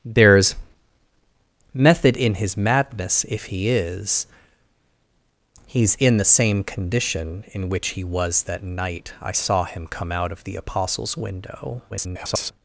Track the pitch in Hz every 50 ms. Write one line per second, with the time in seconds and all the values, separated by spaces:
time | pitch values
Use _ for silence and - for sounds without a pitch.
0 | _ 120 110 117 110 104 98 98 95 - - - - - _ _ _ _ _ _
1 | _ _ _ _ _ _ _ _ _ _ _ _ _ _ - 127 135 151 170 -
2 | - 131 123 - 131 113 101 - 110 92 - 107 101 110 127 139 139 - 120 104
3 | 90 92 - - - - 113 107 - - 101 92 95 113 127 113 87 85 90 92
4 | 98 98 - - - _ - - _ _ _ _ _ _ _ _ _ _ _ _
5 | _ _ _ _ _ _ _ _ _ _ _ - - - - 127 113 104 - -
6 | 135 127 117 107 95 - - - 120 107 101 101 101 - - - 95 90 107 120
7 | - - - 85 80 80 85 101 104 - - 101 95 90 95 90 - - - 95
8 | 92 87 87 90 87 87 87 - - - 87 90 101 92 90 90 92 92 87 85
9 | - - - - - - - - - - 101 92 87 - - 87 82 - - -
10 | - 85 87 87 87 90 - - - 95 95 95 - - - 101 92 92 - -
11 | 113 113 - - 110 104 95 92 - - - - - - 123 120 - _ 104 98
12 | - 92 90 - - - - - - - _ _